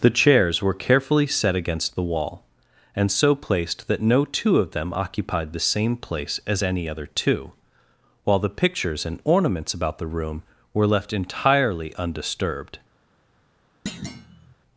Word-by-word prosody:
The 120 - +8
chairs 110 - +5
were 95 -1 +2
carefully 135 +8 +3
set 100 -8 +2
against 85 -2 -2
the 90 - -3
wall, 80 -3 -4 0.5
and 100 -1 +1
so 145 +6 +5
placed 95 -12 -3
that - - -1
no 120 +6 +4
two 185 +8 +2
of 90 - +1
them 85 +3 -4
occupied 90 -4 -4
the 85 - -6
same 110 +7 +2
place 85 -11 -5
as 105 -1 0
any 90 -3 -2
other 75 -1 -7
two, - - -1 0.7
while 100 -1 +3
the 105 - -1
pictures 95 - -1
and 85 0 -6
ornaments 155 - +2
about 80 0 -4
the 80 - -5
room 80 -1 -6 0.3
were 105 0 +3
left 105 0 0
entirely 105 - +1
undisturbed. 85 -2 -5
95 Hz, 145 wpm, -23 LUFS, 85-120 Hz, 0.7 s, The